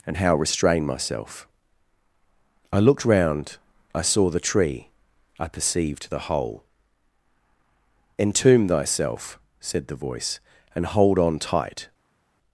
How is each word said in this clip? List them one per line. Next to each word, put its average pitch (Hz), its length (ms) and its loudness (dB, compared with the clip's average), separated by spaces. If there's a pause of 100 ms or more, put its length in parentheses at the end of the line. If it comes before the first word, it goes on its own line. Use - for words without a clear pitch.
And 78 120 -8
how 90 180 4
restrain 78 500 0
myself? 64 600 -8 (1300)
I 98 60 2
looked 120 260 4
round; 85 540 0 (360)
I 80 80 -4
saw 95 280 2
the 85 100 -2
tree, 76 520 -2 (460)
I 82 120 -8
perceived - 640 -4
the 71 180 -8
hole. 62 360 -4 (1500)
'Entomb 104 500 4
thyself,' 73 720 -4 (200)
said 76 280 -6
the 67 160 -10
voice, 62 360 -8 (360)
'and 87 100 -4
hold 98 340 4
on 82 200 2
tight! - 500 -4 (640)